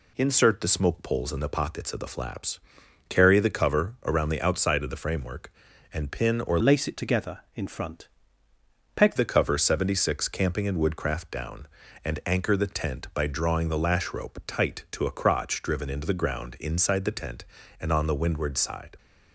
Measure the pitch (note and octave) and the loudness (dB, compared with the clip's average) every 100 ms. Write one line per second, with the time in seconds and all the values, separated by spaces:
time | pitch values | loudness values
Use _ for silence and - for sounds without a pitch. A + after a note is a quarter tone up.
0 | _ - C3+ C3+ A#2+ G2+ F#2+ - F#2 E2 | _ -2 0 6 4 4 -2 2 2 2
1 | - C2 B1+ C#2+ D2 - D2+ - - G#1+ | -2 -2 -2 -4 -2 -2 -4 -6 -8 -8
2 | - - A#1+ - - - _ - - _ | -8 -6 -8 -6 -8 -10 _ -20 -20 _
3 | _ - F#2 G2+ G#2 - D2+ D2+ F#2+ B2 | _ 6 8 8 4 2 2 2 0 -4
4 | - D#2 D2+ D#2+ F2+ F2 F2 E2+ D2 - | 0 0 2 0 0 0 0 0 -2 -6
5 | D#2 D#2+ B1 C2 - _ - - - D#2+ | -4 -4 -4 -12 -14 _ -20 -20 -8 -6
6 | C#2+ - A#2 A#2 - E2+ A#2 C#3+ - - | -6 0 0 0 0 4 6 4 2 -6
7 | A2 A#2 - - _ - F#2+ - E2 D#2+ | -2 -2 -2 -12 _ -8 -8 -6 -8 -8
8 | - _ _ _ _ _ _ _ _ - | -20 _ _ _ _ _ _ _ _ 2
9 | G#3 B2+ A#2 - - C#2+ - D#2 F#2+ F#2+ | 4 4 4 4 4 0 2 2 2 0
10 | - C#2+ - - F#2+ F2 G2+ F2+ D#2 D2+ | -2 -2 -6 -2 -2 0 -2 0 0 0
11 | D2+ D2+ - B1 A1+ G#1+ - - - - | -4 -4 -6 -10 -8 -12 -16 -20 -20 -8
12 | D#2+ D#2+ - F#2 F2 G2 G2 - D2+ B1 | -6 -4 0 0 2 2 0 -2 -4 -6
13 | - - D2+ C#2+ E2 E2 E2 D#2 E2+ F2+ | -6 -2 -2 0 0 2 0 0 2 0
14 | - - - - - - E2 - - - | 0 -6 -8 -10 -8 -2 -2 -2 -14 -4
15 | C#2 - G2+ C#2 - - - D2 C#2 C#2 | -4 2 2 2 -2 -6 -4 -4 -2 -4
16 | D2+ F2+ D#2 A#1+ A#1 A#1+ D#2 E2 - G2 | -2 0 -2 -4 -10 -8 -4 0 0 0
17 | G2 - B1+ A1+ - - - - D#2 D#2 | -2 -4 -10 -10 -16 -20 -20 -8 0 0
18 | D#2 D2 E2 D2+ D2+ C2+ - G1+ - - | 2 0 0 0 -2 -2 -4 -6 -14 -20
19 | _ _ _ | _ _ _